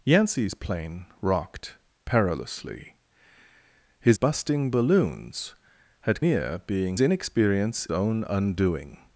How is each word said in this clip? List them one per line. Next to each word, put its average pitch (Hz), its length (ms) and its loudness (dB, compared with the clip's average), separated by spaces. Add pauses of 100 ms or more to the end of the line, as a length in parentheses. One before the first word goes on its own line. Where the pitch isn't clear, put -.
Yancey's 147 520 2
plane 85 500 -8 (160)
rocked - 540 -4 (300)
perilously. 85 920 -4 (1000)
His 117 200 4
"busting 143 580 0
balloons" 117 800 0 (480)
had - 200 0
near 87 480 0
being 95 320 -2
inexperience 113 920 2
own 107 340 0
undoing. 92 760 -2 (140)